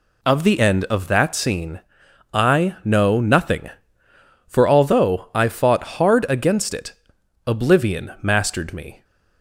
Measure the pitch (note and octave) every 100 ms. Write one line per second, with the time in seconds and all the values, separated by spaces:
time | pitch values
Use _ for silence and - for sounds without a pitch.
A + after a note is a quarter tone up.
0 | _ _ C3 C#3+ F3+ G3+ A2 F#2+ F#2 G#2
1 | F2+ G2+ C#3+ - C3+ F#2 E2 D#2+ _ _
2 | _ _ _ G#2+ A#2 C#3+ F3+ - G#2+ G#2+
3 | G2+ A2+ A2 D3 - D#2 - - _ _
4 | _ _ _ _ _ - A2+ C#3+ C#3 A#3+
5 | A#2 F#2 - A2+ A2+ - B2 A#2 - -
6 | F3 A#3 - C3 D3+ G#3 - - - _
7 | _ _ _ _ - A2+ B2 F3+ A#2 E2+
8 | - - G2+ G#2 - - D#2+ D#2+ - -
9 | _ _ _ _